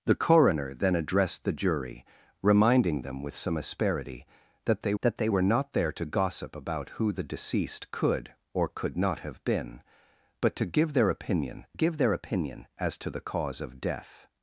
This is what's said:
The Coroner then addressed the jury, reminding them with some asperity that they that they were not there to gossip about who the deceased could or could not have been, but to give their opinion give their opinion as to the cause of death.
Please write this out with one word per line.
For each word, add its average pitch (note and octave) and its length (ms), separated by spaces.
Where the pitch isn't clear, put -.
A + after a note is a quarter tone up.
The A2 100
Coroner E2+ 580
then F2+ 220
addressed F2+ 480
the F#2 100
jury, C#2+ 520
reminding G#2 600
them C2+ 180
with C#2+ 140
some F2 200
asperity D2+ 720
that A2 160
they G#2 200
that A#2 140
they A2+ 140
were G2 140
not A2+ 320
there E2 180
to F2 120
gossip E2+ 520
about D2 340
who G#2+ 220
the F2+ 100
deceased - 720
could E2 420
or F2 160
could D2+ 280
not F#2 240
have D2 240
been, C2+ 360
but - 160
to G#2 100
give D3 260
their A2+ 180
opinion C2+ 600
give D#3+ 240
their A#2+ 180
opinion C#2+ 540
as F2 200
to - 120
the B1 120
cause D2 380
of C2 200
death. - 480